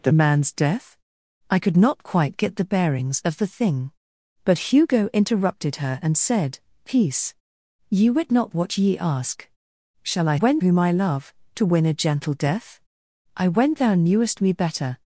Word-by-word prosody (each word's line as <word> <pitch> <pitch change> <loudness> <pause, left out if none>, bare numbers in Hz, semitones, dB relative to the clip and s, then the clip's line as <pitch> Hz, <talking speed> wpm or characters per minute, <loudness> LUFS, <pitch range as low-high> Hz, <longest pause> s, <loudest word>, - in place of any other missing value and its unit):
The - - +2
man's 150 -3 +4
death? 160 - -2 0.5
I 190 -1 +3
could 180 0 -1
not 235 +11 +4
quite 160 -8 -1
get 210 -1 -2
the 195 - -1
bearings 145 -9 -1
of 170 -3 -2
the 210 - 0
thing. 170 - -3 0.5
But 185 +1 +1
Hugo 260 -7 +4
interrupted 195 - 0
her 130 -2 -5
and 155 0 0
said: 155 - 0 0.3
"Peace! 215 - 0 0.6
Ye 210 +4 +4
wit 320 +1 -1
not 240 -6 +1
what 175 +4 -3
ye 195 -1 +2
ask. 135 -7 -4 0.5
Shall 170 -3 -1
I 150 -1 +2
wend 245 - +2
whom 180 -1 +3
I 175 0 +2
love, 175 -7 -2 0.2
to 225 - +1
win 170 -3 +2
a 160 - +2
gentle 150 -1 -2
death? 155 - -4 0.6
I 185 -1 +1
wend 260 - +2
thou 240 -7 +2
knewest 200 +7 +2
me 190 -1 +3
better." 155 -8 -4
180 Hz, 170 wpm, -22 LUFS, 150-210 Hz, 0.6 s, man's